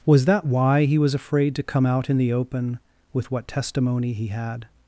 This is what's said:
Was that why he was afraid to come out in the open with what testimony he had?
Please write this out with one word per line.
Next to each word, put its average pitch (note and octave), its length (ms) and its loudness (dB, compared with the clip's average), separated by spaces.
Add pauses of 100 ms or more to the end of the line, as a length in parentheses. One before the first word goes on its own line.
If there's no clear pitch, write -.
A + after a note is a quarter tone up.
Was C#3+ 200 6
that F#3+ 200 2
why C3+ 400 2
he C#3+ 120 2
was D3 160 2
afraid C#3+ 420 -2
to C#3+ 80 -6
come C3 220 0
out B2+ 240 0
in C3+ 80 2
the B2 160 2
open B2 460 -4 (340)
with B2+ 180 -4
what B2 160 -6
testimony B2 680 -2
he A2 140 -6
had? A2+ 400 -8 (200)